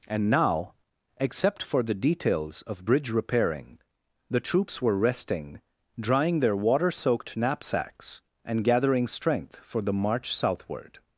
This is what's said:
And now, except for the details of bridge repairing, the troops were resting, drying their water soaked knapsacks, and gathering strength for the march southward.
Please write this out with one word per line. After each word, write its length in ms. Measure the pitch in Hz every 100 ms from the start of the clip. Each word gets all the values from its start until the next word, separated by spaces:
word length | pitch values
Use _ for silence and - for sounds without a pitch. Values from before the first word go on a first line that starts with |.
| -
And 220 | 107 104
now, 440 | 143 139 85 87 _ _ _ _ _
except 460 | 135 - 196 -
for 200 | - 139
the 100 | 113
details 680 | 98 131 170 117 85 78 -
of 220 | - 92
bridge 280 | 92 139 135
repairing, 680 | 113 - 123 95 76 60 60 _ _ _ _ _
the 100 | 123
troops 400 | - 180 202 -
were 160 | 120 98
resting, 640 | 113 127 - 87 73 76 _ _ _ -
drying 400 | 107 131 160 165
their 180 | 123 101
water 340 | 104 139 175
soaked 440 | - 135 117 -
knapsacks, 880 | 113 120 147 - 90 - - - - _ _
and 200 | - 113
gathering 420 | 107 123 135 131 123
strength 520 | - 165 120 69 -
for 180 | - 113
the 120 | 101
march 400 | 98 104 123 -
southward. 680 | - 107 90 - 69 - - _